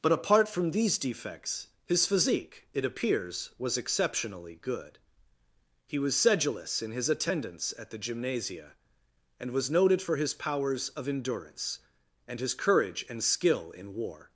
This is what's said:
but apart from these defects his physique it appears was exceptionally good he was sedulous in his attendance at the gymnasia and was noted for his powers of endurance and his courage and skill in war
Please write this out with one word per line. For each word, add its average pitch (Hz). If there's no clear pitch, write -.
but 156
apart 208
from 175
these 208
defects -
his 175
physique 185
it 131
appears 117
was 123
exceptionally 98
good 85
he 143
was 139
sedulous 147
in 110
his 120
attendance 143
at 113
the 113
gymnasia 113
and 123
was 127
noted 185
for 165
his 143
powers 139
of 139
endurance 120
and 123
his 123
courage 127
and 117
skill 104
in 95
war 95